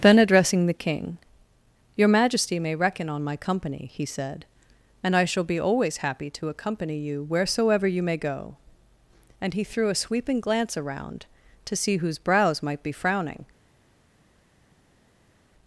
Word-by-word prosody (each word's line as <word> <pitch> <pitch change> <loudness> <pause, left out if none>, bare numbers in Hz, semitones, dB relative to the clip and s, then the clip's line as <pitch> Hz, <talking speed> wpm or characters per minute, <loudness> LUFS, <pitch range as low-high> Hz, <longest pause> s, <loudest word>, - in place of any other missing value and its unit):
Then 205 +1 +11
addressing 190 -4 +7
the 170 - +2
King: 170 +1 -5 0.8
"Your 210 0 +6
Majesty 215 -3 +4
may 160 -2 -2
reckon 180 +1 -1
on 150 -1 -5
my 145 0 -4
company," 160 -7 -5
he 150 - -6
said; 140 -1 -7 0.6
"and 185 0 +2
I 180 0 +6
shall 185 +2 0
be 170 -1 -2
always 195 -3 +1
happy 140 0 -5
to 155 +2 -7
accompany 175 -1 -6
you 145 -1 -6
wheresoever 195 +4 +2
you 180 -1 0
may 170 -2 -1
go." 150 -3 -7 0.8
And 195 -2 -4
he 210 +3 -2
threw 220 +1 -1
a 195 - -1
sweeping 245 - -1
glance 220 +1 -1
around, 145 -3 -9 0.4
to 210 - -5
see 200 +1 +1
whose 170 -3 -3
brows 175 -3 +3
might 145 0 -5
be 150 - -5
frowning. 180 +1 -3
180 Hz, 155 wpm, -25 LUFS, 150-205 Hz, 0.8 s, Then